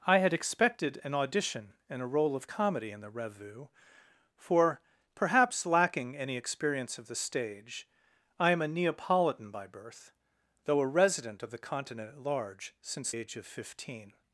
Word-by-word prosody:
I 190 +1 +9
had 185 -2 +4
expected 175 - +1
an 140 -1 -7
audition 135 - -1
and 130 -2 -8
a 125 - -5
role 150 +2 +2
of 130 -1 -8
comedy 195 - -2
in 105 - -14
the 105 - -13
Revue; 110 +3 -11 0.7
for, 165 -4 +3 0.3
perhaps 245 -3 +4
lacking 170 -6 +3
any 135 -2 -4
experience 130 -1 -3
of 120 - -17
the 120 - -9
stage, 110 0 -5 0.5
I 175 0 +6
am 170 - +1
a 155 - 0
Neapolitan 165 - +1
by 100 -2 -11
birth, 95 - -18 0.5
though 145 -1 +2
a 135 - +2
resident 135 - +2
of - - -9
the 120 - -11
Continent 120 -6 -8
at 140 -3 -19
large 135 -9 -5
since - - -4
age 115 -1 -7
of - - -13
fifteen. 105 -2 -12
135 Hz, 165 wpm, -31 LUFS, 115-170 Hz, 0.7 s, I